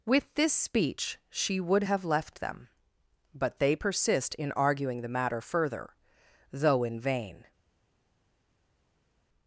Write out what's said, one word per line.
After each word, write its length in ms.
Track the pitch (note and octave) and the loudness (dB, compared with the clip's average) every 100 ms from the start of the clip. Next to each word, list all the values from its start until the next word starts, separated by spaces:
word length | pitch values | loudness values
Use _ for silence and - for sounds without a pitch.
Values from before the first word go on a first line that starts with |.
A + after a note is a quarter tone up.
With 280 | - C4+ - | 4 2 2
this 200 | - D#4 | 0 0
speech 640 | - - A#3 D3 - - - _ | 0 0 2 0 -2 -8 -8 _
she 300 | - - F#3+ | -6 -2 -2
would 240 | E3+ G3 | 2 2
have 240 | G3 G3 F3+ | 4 -2 2
left 360 | D3+ - - | 0 0 -8
them; 300 | - - B2 _ _ _ _ _ _ | -8 -8 -18 _ _ _ _ _ _
but 240 | C#3 B2+ - | -4 -4 2
they 180 | C#3 | 2
persist 600 | D#3 G3+ F#3 - D#3 - - | 2 0 0 2 2 0 -6
in 160 | C#3+ | -4
arguing 500 | - C#3 C#3 C3+ A#2+ | 2 2 2 -2 -4
the 60 | A#2 | -4
matter 340 | B2+ B2 A#2+ | -2 0 -2
further, 540 | - E3+ D3+ A#2+ - _ _ _ _ _ _ | -2 0 0 -4 -10 _ _ _ _ _ _
though 320 | C#3+ D3+ C3 | 0 2 2
in 160 | A#2+ A2+ | 0 -2
vain. 460 | C3 B2+ G#2 - - _ _ _ _ _ _ _ _ _ _ _ _ _ _ _ _ _ _ _ | -2 -2 -4 -14 -20 _ _ _ _ _ _ _ _ _ _ _ _ _ _ _ _ _ _ _